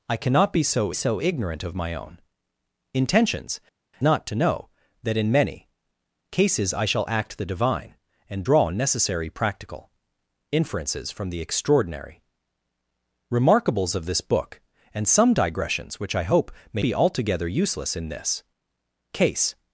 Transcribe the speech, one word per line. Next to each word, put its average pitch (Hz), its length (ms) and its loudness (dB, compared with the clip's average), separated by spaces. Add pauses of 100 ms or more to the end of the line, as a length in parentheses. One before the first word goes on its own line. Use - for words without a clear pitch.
I 117 80 0
cannot 143 340 2
be 165 120 0
so 104 300 0
so 110 280 -2
ignorant 113 420 -2
of 87 120 -6
my 85 200 -4
own 80 240 -10 (760)
Intentions, 131 680 0 (420)
not 147 240 2
to 107 80 -6
know, 135 340 0 (340)
that 110 140 -2
in 107 140 2
many 123 380 0 (640)
Cases 175 420 2
I 107 120 -2
shall 107 240 -2
act 110 300 -4
the 101 60 -4
Divine, 92 500 -2 (340)
and 98 160 -6
draw 117 280 4
necessary 92 600 -2
practical - 600 -6 (640)
Inferences 87 600 -2
from 95 180 -6
the 85 100 -4
extraordinary 85 840 0 (1080)
Remarkables 120 640 4
of 82 100 -2
this 87 160 -2
Book, - 380 -2 (340)
and 107 140 -2
some 240 260 4
Digressions 85 640 -2
which 101 160 -4
I 87 80 0
hope 147 280 2 (200)
may 104 120 -2
be 104 140 0
altogether 101 540 0
useless 98 480 -2
in 82 120 -4
this - 340 -6 (680)
Case. - 420 0 (180)